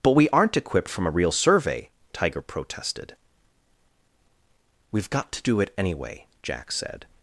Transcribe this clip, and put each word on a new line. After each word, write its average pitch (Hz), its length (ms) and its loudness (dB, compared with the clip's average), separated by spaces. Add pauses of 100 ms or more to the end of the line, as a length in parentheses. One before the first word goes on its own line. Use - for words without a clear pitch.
"But 135 80 8
we 151 180 6
aren't 190 300 2
equipped - 320 0
from 92 180 -2
a 80 40 2
real 85 200 2
survey," - 580 0 (240)
Tiger 82 280 -2
protested. - 720 -10 (1800)
"We've 107 200 -2
got - 220 -4
to - 100 -12
do 110 180 2
it 98 160 0
anyway," 78 500 -6 (160)
Jack 62 280 -10
said. - 360 -8 (160)